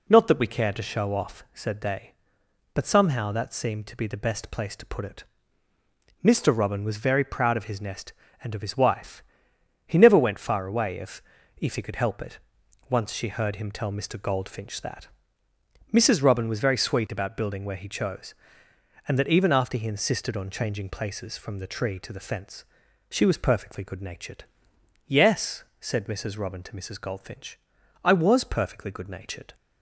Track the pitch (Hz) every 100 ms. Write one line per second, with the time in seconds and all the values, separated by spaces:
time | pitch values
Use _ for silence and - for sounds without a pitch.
0 | _ 220 220 143 - - 110 98 104 -
1 | 101 98 92 - - - - 104 104 98
2 | - _ _ _ _ _ _ - - 208
3 | 196 127 104 107 127 - 120 107 104 -
4 | 110 104 117 107 - - 101 - - -
5 | 101 - - _ _ _ _ _ _ _
6 | _ _ 196 240 - 113 101 101 104 107
7 | 131 135 135 - 120 117 - 98 101 95
8 | - - _ _ 117 104 101 - 123 98
9 | - - - _ _ _ _ _ _ 165
10 | 226 196 120 95 - 104 95 113 104 92
11 | 92 - _ _ _ - 131 - - -
12 | 120 - - - _ _ _ _ _ 123
13 | 107 - 110 - 107 98 107 - 104 101
14 | - 104 - 95 95 - 101 - - -
15 | - _ _ _ _ _ _ _ - 233
16 | 226 180 135 120 113 107 135 127 - 131
17 | 107 101 98 - 104 98 101 92 98 -
18 | 104 98 - - _ - _ _ _ _
19 | - 131 135 165 180 135 127 117 110 104
20 | - 120 - 101 95 - 110 101 95 -
21 | 107 - 104 - - 98 95 - 117 95
22 | - 98 - 98 95 - - _ _ _
23 | _ - 208 - - 113 - - 95 92
24 | 95 87 - - - _ _ _ _ _
25 | _ 135 202 202 - - - _ - 120
26 | 101 101 107 101 95 92 90 95 - 98
27 | - 95 - - - - _ _ _ _
28 | 175 190 165 247 - - 95 - 101 95
29 | 95 90 - - - _ _ _